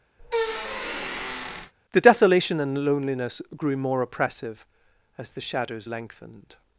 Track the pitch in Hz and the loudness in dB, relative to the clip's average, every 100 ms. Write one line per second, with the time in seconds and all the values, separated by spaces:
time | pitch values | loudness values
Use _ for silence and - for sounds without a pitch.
0 | _ _ - 466 440 440 427 523 - - | _ _ -4 -2 -2 -4 -6 -8 -6 -6
1 | - - - - - - - _ _ 123 | -6 -8 -8 -8 -10 -12 -16 _ _ 8
2 | 240 214 196 180 - 165 139 139 143 143 | 8 8 6 6 2 0 0 0 0 0
3 | 139 131 120 - - 165 151 135 135 131 | 0 -2 -4 -8 -14 -4 -2 -2 0 0
4 | 123 - 131 - 117 107 - _ _ _ | -2 -2 -2 -2 -12 -12 -20 _ _ _
5 | _ - 117 - - 143 117 113 110 117 | _ -16 -14 -10 -6 -4 -4 -8 -8 -10
6 | 113 - 113 113 - - _ | -10 -16 -20 -20 -20 -20 _